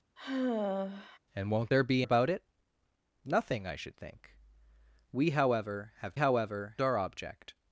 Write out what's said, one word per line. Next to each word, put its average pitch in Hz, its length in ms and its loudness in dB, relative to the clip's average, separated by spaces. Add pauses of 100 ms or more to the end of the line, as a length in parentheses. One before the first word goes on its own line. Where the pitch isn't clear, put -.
(1400)
"And 101 160 -4
won't 110 200 2
there 135 140 6
be 127 220 2
about 120 280 4
it?" 185 140 -2 (840)
"Nothing, 139 420 -2
I 80 100 -6
should - 200 -12
think. - 400 -16 (760)
We, 147 200 2
however, 113 680 0
have 101 200 -8
however 110 680 0
our 131 160 2
object. - 560 -8 (180)